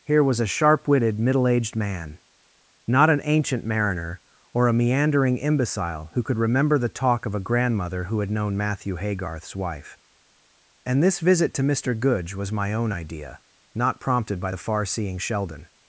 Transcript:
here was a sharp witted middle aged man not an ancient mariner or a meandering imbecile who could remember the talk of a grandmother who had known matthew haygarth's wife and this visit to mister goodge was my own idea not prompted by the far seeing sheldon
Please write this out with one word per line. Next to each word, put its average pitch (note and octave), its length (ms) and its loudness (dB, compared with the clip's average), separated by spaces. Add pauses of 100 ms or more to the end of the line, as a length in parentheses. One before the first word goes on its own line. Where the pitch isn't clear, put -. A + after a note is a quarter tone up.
here D3+ 200 4
was C3 160 2
a A2+ 80 0
sharp D3+ 400 2
witted A#2 320 2
middle B2+ 280 2
aged B2 280 0
man F2+ 440 -4 (680)
not C#3 240 6
an D3 120 2
ancient D3 400 0
mariner F#2+ 560 -2 (340)
or B2 140 4
a A#2 60 4
meandering C3 640 2
imbecile F#2+ 760 -2
who B2 100 0
could A#2+ 140 -2
remember C3+ 400 2
the A#2+ 120 0
talk B2 360 0
of G2+ 80 -4
a G#2 60 -2
grandmother G2 680 0
who G#2+ 140 -2
had G2+ 100 -2
known G#2 280 0
matthew G2+ 400 -4
haygarth's F2+ 580 -6
wife E2+ 420 -6 (880)
and B2+ 160 2
this F3+ 180 2
visit E3 340 2
to C3 100 -2
mister C3+ 300 0
goodge A2 420 0
was G2 160 -4
my G#2 220 -2
own A2+ 180 -2
idea D#2+ 520 -8 (340)
not B2 260 -2
prompted A2+ 400 -2
by F#2+ 120 -2
the F#2 80 -4
far G#2 280 -2
seeing G2 320 -4
sheldon F2 520 -6 (200)